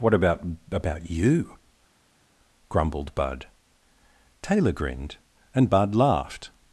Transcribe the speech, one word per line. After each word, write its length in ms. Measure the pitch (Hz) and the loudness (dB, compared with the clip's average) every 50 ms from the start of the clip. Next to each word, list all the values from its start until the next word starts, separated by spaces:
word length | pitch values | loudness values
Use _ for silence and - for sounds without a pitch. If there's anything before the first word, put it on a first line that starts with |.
"What 140 | 117 113 107 | 4 4 4
about 280 | 87 90 90 82 - - 87 82 - _ - | 4 4 2 2 0 -4 -8 -8 -8 _ -8
about 400 | 95 87 80 85 76 76 82 85 | -8 -4 -4 -4 -6 -6 -8 -8
you?" 480 | 82 82 90 123 156 170 107 - - _ _ _ _ _ _ _ _ _ _ _ _ _ _ _ _ _ _ _ _ _ _ | -4 0 2 2 2 2 -2 -6 -12 _ _ _ _ _ _ _ _ _ _ _ _ _ _ _ _ _ _ _ _ _ _
grumbled 480 | _ - 85 78 78 73 71 71 67 - | _ 0 0 0 0 -2 -4 -8 -6 -4
Bud. 320 | - 69 67 65 65 - - _ _ _ _ _ _ _ _ _ _ _ _ _ _ _ _ _ _ | -4 -4 -4 -6 -10 -14 -20 _ _ _ _ _ _ _ _ _ _ _ _ _ _ _ _ _ _
Taylor 320 | - - 196 214 160 101 78 | -4 -2 0 2 2 0 0
grinned, 420 | - 78 67 64 64 69 71 - _ _ _ _ _ _ _ - | -2 -6 -6 -6 -8 -10 -12 -14 _ _ _ _ _ _ _ 2
and 160 | 127 131 95 | 2 2 4
Bud 240 | 98 95 104 101 104 | 4 2 2 2 2
laughed. 560 | 113 135 143 101 69 65 - - - - - _ _ _ _ | 2 4 4 2 0 -2 -6 -12 -18 -18 -20 _ _ _ _